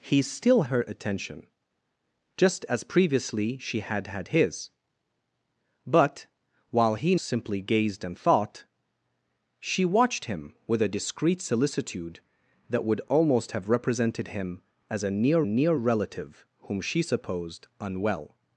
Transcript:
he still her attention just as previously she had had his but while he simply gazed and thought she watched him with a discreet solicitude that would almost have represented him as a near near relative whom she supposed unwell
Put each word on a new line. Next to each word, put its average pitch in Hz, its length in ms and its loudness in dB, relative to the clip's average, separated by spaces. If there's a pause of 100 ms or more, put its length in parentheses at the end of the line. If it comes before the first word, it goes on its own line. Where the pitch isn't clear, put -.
he 139 200 2
still 233 400 2
her 123 240 0
attention 98 580 -6 (920)
just 180 320 2
as 120 120 -2
previously 131 760 0
she 113 220 -4
had 101 260 -4
had 95 220 -10
his 131 420 0 (1120)
but 143 420 2 (440)
while 113 240 4
he 139 220 2
simply 110 440 -2
gazed 107 440 0
and 90 140 -8
thought 120 460 0 (960)
she - 240 -2
watched 220 420 2
him 78 280 -8 (120)
with 113 140 0
a 107 80 2
discreet 151 540 -2
solicitude 113 800 -2 (500)
that 117 160 -2
would 107 160 0
almost 139 500 2
have 98 160 -6
represented 117 600 0
him 92 340 -6 (280)
as 104 140 -4
a 98 60 0
near 127 340 2
near 139 320 2
relative 107 720 -2 (160)
whom 98 180 -4
she 165 220 -2
supposed 87 680 -6 (140)
unwell 95 560 -4 (200)